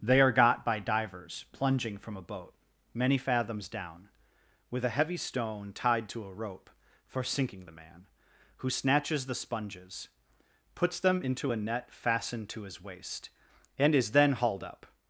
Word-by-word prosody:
They 130 +5 +6
are 135 -1 +8
got 120 0 +6
by 115 -2 +1
divers 105 -4 -3
plunging 130 -6 0
from 105 0 -10
a - - -10
boat, 90 - -11 0.4
many 130 +3 +3
fathoms 115 -7 -1
down, 95 -2 -9 0.6
with 125 0 -3
a 125 - +3
heavy 155 +9 +1
stone 110 -9 -4
tied 115 -2 +1
to 115 +1 -7
a 95 - -12
rope 100 -1 -9 0.4
for 130 - -3
sinking 125 -7 -2
the 80 - -17
man, 80 +3 -19 0.5
who 130 - -3
snatches 145 +2 +2
the 130 -2 -4
sponges, 100 -5 -6 0.7
puts 175 0 0
them 185 -1 +4
into 130 -2 -1
a 120 - 0
net 115 +3 -3
fastened 115 -2 -1
to 110 - -7
his 95 -3 -11
waist, 90 -2 -9 0.5
and 145 +2 +6
is 120 -6 +3
then 145 0 +7
hauled 115 -5 0
up. - - -12
115 Hz, 165 wpm, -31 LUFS, 100-130 Hz, 0.7 s, are